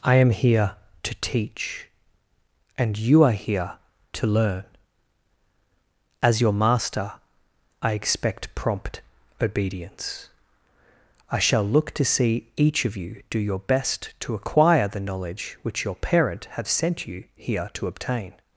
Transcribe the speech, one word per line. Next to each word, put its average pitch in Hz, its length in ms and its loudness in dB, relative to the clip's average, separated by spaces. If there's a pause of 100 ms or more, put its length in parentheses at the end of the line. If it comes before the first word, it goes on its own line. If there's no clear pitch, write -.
I 123 120 6
am 127 160 8
here 110 460 4 (260)
to - 140 -6
teach, - 720 -6 (880)
and 110 200 0
you 131 240 6
are 131 100 6
here 95 400 -2 (420)
to - 120 -2
learn. 104 380 2 (1600)
As 117 180 4
your 110 140 4
master 107 580 0 (720)
I 117 100 0
expect - 640 -4
prompt - 480 -4 (400)
obedience. 98 880 -6 (1000)
I 110 80 -2
shall 107 260 2
look 123 280 0
to 135 140 0
see 117 500 0
each 151 300 2
of 110 100 -4
you 98 320 -10
do 113 120 -2
your 101 180 -2
best - 600 -2
to 113 160 -6
acquire 151 500 4
the 101 140 -6
knowledge 95 640 -8
which - 200 -6
your 95 120 -4
parent 135 560 0
have 113 160 -6
sent - 400 -2
you 90 160 -10 (100)
here 98 400 -4
to 101 140 -4
obtain. 98 460 -6 (220)